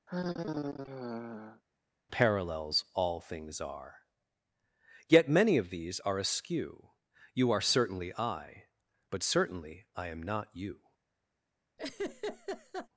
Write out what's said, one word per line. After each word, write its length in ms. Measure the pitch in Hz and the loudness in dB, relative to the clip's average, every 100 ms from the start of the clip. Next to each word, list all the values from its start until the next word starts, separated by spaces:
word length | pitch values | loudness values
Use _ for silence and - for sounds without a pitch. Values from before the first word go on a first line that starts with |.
| _ 180 180 170 165 151 143 - 135 135 120 117 117 110 110 107 _ _ _ _ _ | _ -4 -4 -4 -4 -4 -4 -6 -10 -8 -8 -8 -8 -12 -14 -18 _ _ _ _ _
Parallels 720 | - 117 101 87 80 78 76 - | 4 4 4 0 -4 -2 -4 -2
all 280 | - 90 87 | 0 0 -2
things 400 | - 82 78 76 | -8 -10 -8 -8
are: 440 | 78 71 65 - _ _ _ _ _ _ _ _ _ - - | -8 -8 -14 -20 _ _ _ _ _ _ _ _ _ -20 8
yet 200 | 156 151 | 8 8
many 280 | 160 226 147 | 6 8 4
of 140 | 90 | 2
these 300 | 90 82 92 | -6 -6 -4
are 180 | 101 98 | -2 0
askew: 720 | 98 - - 170 87 - - _ _ _ - 123 | -2 -4 -2 -4 -4 -10 -20 _ _ _ -6 2
You 160 | 127 | 4
are 100 | 104 | 4
certainly 500 | - 131 110 92 90 - | 4 4 2 -2 -6 -4
I: 480 | 117 82 71 - - _ _ _ _ | -4 -4 -10 -20 -20 _ _ _ _
but 120 | 98 | -6
certainly 600 | - 165 185 90 78 85 _ | 0 2 0 -4 -10 -16 _
I 140 | - 87 | -8 -6
am 140 | 82 | -6
not 260 | 85 107 - 87 | -4 -4 -4 -8
you. 320 | 98 73 _ _ _ _ _ _ _ _ _ _ 302 - 392 - 415 - - 359 - 381 - | -10 -10 _ _ _ _ _ _ _ _ _ _ -12 -6 -8 -6 -8 -8 -10 -10 -8 -12 -10